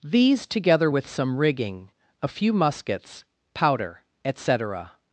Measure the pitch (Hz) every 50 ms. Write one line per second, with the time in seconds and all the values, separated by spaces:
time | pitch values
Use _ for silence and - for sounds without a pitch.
0 | - 147 170 240 247 262 277 226 - _ - 226 165 180 165 156 165 156 143 139
1 | 131 - - - 135 131 127 131 151 151 143 127 117 101 95 92 92 95 _ _
2 | _ _ _ _ - - - - 202 220 220 196 160 147 143 - - - 101 90
3 | _ - - - _ _ _ _ _ _ _ - 170 151 135 113 104 85 85 -
4 | _ _ _ _ _ 135 131 - - - 127 110 113 104 98 87 85 87 _ _
5 | _ _